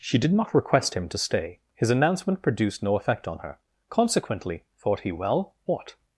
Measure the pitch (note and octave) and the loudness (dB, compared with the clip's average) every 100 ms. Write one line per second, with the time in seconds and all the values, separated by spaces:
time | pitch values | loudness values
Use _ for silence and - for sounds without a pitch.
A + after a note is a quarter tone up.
0 | - B2+ D3+ G3+ A3 D3+ - C3+ - - | 2 2 4 2 4 0 4 2 2 -4
1 | F2 - - G2+ E2 - _ _ A#2 B2 | -6 -6 -2 -2 -4 -12 _ _ 2 4
2 | D#3 F#3 - G3 - G#2+ G#2+ - G2+ G2+ | 2 2 -2 -2 -2 0 -2 0 0 0
3 | - A2+ F#2 D#2+ D#2 - _ _ _ - | 0 -2 -4 -10 -12 -16 _ _ _ 0
4 | A#3 - - G#2 F#2 E2 _ _ G#2 G2+ | 2 2 -2 -6 -4 -8 _ _ 0 0
5 | G2 E2 F#2+ D3 G3 _ - E3+ - - | -2 -4 0 0 -2 _ -4 -4 -6 -20
6 | _ | _